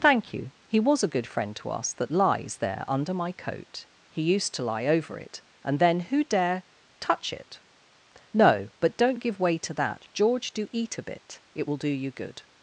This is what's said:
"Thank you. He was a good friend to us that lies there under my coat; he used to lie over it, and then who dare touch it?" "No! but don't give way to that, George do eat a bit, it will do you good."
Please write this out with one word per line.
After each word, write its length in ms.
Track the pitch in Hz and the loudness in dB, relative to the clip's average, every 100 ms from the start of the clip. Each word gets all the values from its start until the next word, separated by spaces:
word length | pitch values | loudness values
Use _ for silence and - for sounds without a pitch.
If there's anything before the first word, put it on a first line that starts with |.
"Thank 320 | 302 254 - | 6 4 0
you. 160 | - 131 _ | -10 -10 _
He 140 | _ 220 | _ 2
was 240 | 233 294 | 4 2
a 40 | 180 | 2
good 200 | 131 117 | 0 -2
friend 280 | - 104 104 | -4 -4 -6
to 120 | 117 | -6
us 240 | 110 117 | -4 -6
that 160 | - 120 | -4 0
lies 480 | 165 185 110 110 - | 2 2 2 -4 -4
there 260 | 104 104 - | -4 -4 -2
under 260 | 135 151 | -2 0
my 180 | 185 175 | -4 -6
coat; 540 | 185 - - - - - _ _ | -6 -8 -8 -12 -16 -18 _ _
he 140 | - | -2
used 280 | 160 196 - | 2 2 0
to 80 | - | -4
lie 240 | 120 110 131 | -4 -2 2
over 280 | 165 151 98 | 2 0 -12
it, 240 | - - _ _ | -12 -18 _ _
and 140 | - 139 | -2 4
then 220 | 175 175 | 4 4
who 240 | 175 285 | 0 -2
dare 400 | 294 190 175 185 - _ _ _ | 2 0 2 -2 -6 _ _ _
touch 320 | - 330 - | -2 -2 -2
it?" 280 | - - - _ _ _ _ _ - _ | -10 -14 -20 _ _ _ _ _ -20 _
"No! 360 | 214 190 104 101 _ | 6 6 6 -2 _
but 180 | 165 - | -2 2
don't 220 | 240 240 | 0 2
give 200 | 240 196 | -4 0
way 200 | 180 165 | 0 0
to 160 | - | -4
that, 320 | 151 127 - - | -2 -2 -4 -12
George 420 | - 214 247 - | 2 2 2 -4
do 140 | - 208 | -6 -4
eat 260 | 233 226 - | -4 -4 -6
a 60 | |
bit, 360 | - 101 - - _ | -10 -12 -14 -20 _
it 160 | 156 143 | -6 -4
will 80 | |
do 140 | 147 147 | -2 -2
you 220 | 139 135 | -2 -4
good." 320 | 123 95 - - _ | -6 -10 -10 -20 _